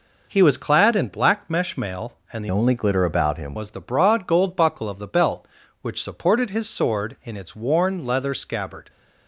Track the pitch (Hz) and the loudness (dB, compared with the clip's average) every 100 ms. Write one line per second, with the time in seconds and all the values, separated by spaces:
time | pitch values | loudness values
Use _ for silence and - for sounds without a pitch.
0 | _ _ _ 196 170 - - 151 214 220 | _ _ _ 4 4 4 2 4 4 2
1 | 117 - 131 208 - 160 180 - 101 92 | -2 2 2 2 -2 -4 -2 -4 -4 -4
2 | 117 _ _ 113 104 95 120 120 104 95 | -8 _ _ -8 -2 0 2 2 2 2
3 | 90 82 76 76 71 73 107 - 87 127 | 2 2 0 -2 -6 -8 -10 -12 -4 2
4 | 190 226 180 170 190 - 160 - 107 98 | 2 2 2 0 2 2 0 0 -6 -6
5 | 101 180 151 90 _ _ _ _ 120 101 | -2 2 2 0 _ _ _ _ -8 -6
6 | - 90 170 233 233 202 220 - 143 107 | -10 -2 0 0 0 -4 -6 -2 0 0
7 | 107 - 120 104 92 107 117 165 185 190 | -4 -8 -12 -10 -12 -8 0 0 0 -2
8 | 127 131 139 131 - 110 95 90 - _ | -2 -2 -2 -6 -4 -4 -6 -10 -18 _
9 | _ _ | _ _